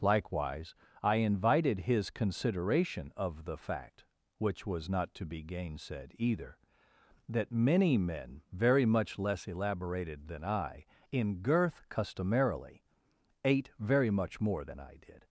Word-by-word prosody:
Likewise, 100 -7 +1 0.3
I 105 - +5
invited 115 - +4
his 110 0 +1
consideration 105 - 0
of 80 -5 -4
the - - -6
fact, - - -8 0.3
which 105 -4 -2
was 85 -4 -4
not 90 -3 -1
to 95 - -7
be 80 -1 -9
gainsaid 85 -2 -9
either, 115 -1 -2 0.7
that 115 +1 -1
many 140 +6 +5
men 80 - -4
very 125 +7 +5
much 110 -2 +2
less 100 -1 -2
elaborated 90 -5 -4
than 85 -2 -10
I 105 +2 -3 0.3
in 105 -7 0
girth 160 - +2
customarily 110 - -1 0.6
ate 135 -1 +3
very 125 +1 +4
much 95 -1 -1
more 105 -2 0
than - - -13
I 70 -2 -16
did. - - -24
100 Hz, 135 wpm, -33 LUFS, 90-120 Hz, 0.7 s, I